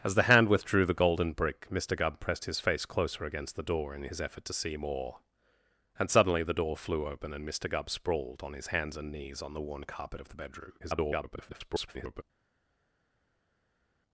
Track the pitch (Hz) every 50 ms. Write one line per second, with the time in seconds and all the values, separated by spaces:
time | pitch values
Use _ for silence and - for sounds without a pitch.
0 | - 101 95 107 95 - 123 117 113 104 104 92 - - - 98 92 85 87 -
1 | 90 87 85 82 85 82 76 - 85 76 - _ - - 92 92 - - 92 87
2 | 87 80 76 - - - 85 - - - 80 - - 95 82 73 - - - 101
3 | 87 76 - - 80 73 71 76 71 - - - 78 - 85 80 73 71 71 71
4 | 71 65 76 80 80 71 - - - - 90 - - 82 78 76 73 73 71 67
5 | 65 64 - - _ _ _ _ _ _ _ _ _ _ _ _ _ _ _ -
6 | 98 92 - 117 101 95 85 82 82 80 82 85 82 78 76 - - - 85 78
7 | 76 73 71 69 - 76 73 73 76 76 73 - - 85 82 76 76 - - -
8 | _ 92 85 73 65 62 64 - - 69 71 69 - - 92 82 78 78 65 73
9 | 73 76 73 73 71 69 69 69 - 73 76 78 76 73 73 71 71 - - -
10 | 73 69 - 71 69 - - - 76 69 - - - - - _ - 80 80 80
11 | 80 76 76 78 71 - - - - - - - - _ - - - - - -
12 | - 64 - - - _ _ _ _ _ _ _ _ _ _ _ _ _ _ _
13 | _ _ _ _ _ _ _ _ _ _ _ _ _ _ _ _ _ _ _ _
14 | _ _